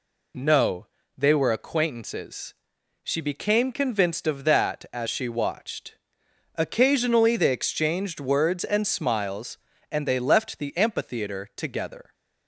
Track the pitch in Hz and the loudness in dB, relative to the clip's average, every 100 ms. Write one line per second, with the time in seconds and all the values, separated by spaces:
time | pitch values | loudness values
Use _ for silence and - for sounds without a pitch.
0 | _ _ _ 139 143 147 113 90 - _ | _ _ _ -6 2 4 4 -2 -10 _
1 | _ - 143 151 131 110 - 160 160 117 | _ 0 2 4 2 0 -2 -2 -2 -4
2 | 110 101 82 - - _ _ _ _ _ | -8 -8 -8 -12 -14 _ _ _ _ _
3 | - 165 143 139 - 220 254 240 269 208 | -8 -4 -4 -4 0 2 2 -2 -2 2
4 | 175 165 160 139 139 139 101 - - 123 | 2 2 -2 0 2 4 2 -2 -10 -6
5 | 117 - 127 117 104 - - - - _ | -6 -4 -4 0 -2 -2 -12 -14 -14 _
6 | _ _ _ _ _ - 160 - 262 277 | _ _ _ _ _ -4 -2 2 4 4
7 | 240 233 226 233 156 127 - - 156 175 | 2 4 4 4 2 0 -4 -2 -2 0
8 | 196 - 135 139 160 185 - 208 208 - | -4 -6 0 2 2 0 -2 -2 0 -2
9 | 143 110 101 98 120 - _ _ _ 151 | 0 0 -2 -6 -10 -16 _ _ _ -2
10 | 143 127 127 185 - - 143 165 226 170 | 0 0 4 2 2 -8 -6 0 0 0
11 | - 120 101 98 98 - 147 113 90 - | -4 -4 -4 -6 -8 -10 -6 -6 -6 -10
12 | - _ _ _ | -18 _ _ _